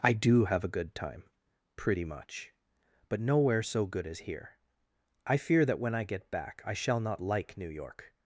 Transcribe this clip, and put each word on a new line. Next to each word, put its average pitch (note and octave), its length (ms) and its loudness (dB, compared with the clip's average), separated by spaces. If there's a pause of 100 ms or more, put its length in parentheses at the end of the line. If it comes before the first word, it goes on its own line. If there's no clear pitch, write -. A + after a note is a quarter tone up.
"I B2 100 6
do A#2 320 6
have F#2+ 180 0
a F#2 40 -4
good E2+ 280 -6
time D#2 280 -8 (520)
pretty F2+ 300 0
much; - 480 -12 (560)
but G#2 100 -2
nowhere B2+ 440 4
so A2 220 0
good F#2 220 -6
as D#2+ 120 -10
here. - 380 -10 (680)
I C3+ 100 4
fear E3 280 4
that B2 140 0
when A#2 140 -2
I A2+ 100 -2
get G2 280 -6
back F2+ 340 -6
I G#2+ 80 -4
shall A#2 260 0
not A2 220 -4
like G2 360 -2
New F2+ 120 -8
York." D2 440 -12 (120)